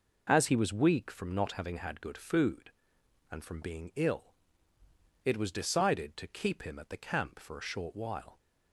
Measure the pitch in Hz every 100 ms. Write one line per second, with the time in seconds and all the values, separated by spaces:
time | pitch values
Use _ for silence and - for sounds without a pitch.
0 | _ _ - 156 143 123 104 104 160 151
1 | - - 87 95 98 - 87 87 85 73
2 | 80 - - 165 127 - - _ _ _
3 | _ _ _ 80 - 80 78 80 82 -
4 | 160 87 - _ _ _ _ _ - _
5 | _ _ 131 113 104 98 - 170 190 110
6 | 73 - - - 202 - - 73 76 -
7 | - 165 95 - - 71 - - 82 101
8 | 113 87 - - _ _ _